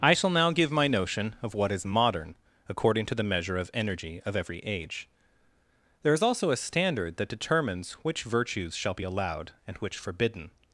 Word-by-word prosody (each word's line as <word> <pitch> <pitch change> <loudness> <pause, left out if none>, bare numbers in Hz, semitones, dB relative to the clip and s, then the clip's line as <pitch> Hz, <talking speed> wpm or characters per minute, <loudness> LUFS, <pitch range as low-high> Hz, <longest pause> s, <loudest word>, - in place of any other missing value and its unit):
I 165 +4 +10
shall 195 +1 +3
now 165 -1 +6
give 165 -2 +4
my 150 -1 +5
notion 105 -1 0
of 115 - -5
what 100 -1 +1
is 100 -2 -3
modern. 105 -4 +2 0.3
According 110 -1 +2
to 135 - -2
the 115 - 0
measure 90 -2 0
of 90 -1 -3
energy 90 -6 -4
of 100 - -4
every 85 -3 -3
age, 95 -7 -5 1.0
there 150 - +6
is 155 - +3
also 240 +1 +3
a - - +3
standard 165 - 0
that 105 - -3
determines 120 - -1
which 160 +1 -2
virtues 115 -7 -1
shall - - -1
be 95 - -6
allowed 90 -5 -4 0.2
and - - -10
which - - -6
forbidden. 95 -2 -3
105 Hz, 190 wpm, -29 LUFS, 90-145 Hz, 1.0 s, I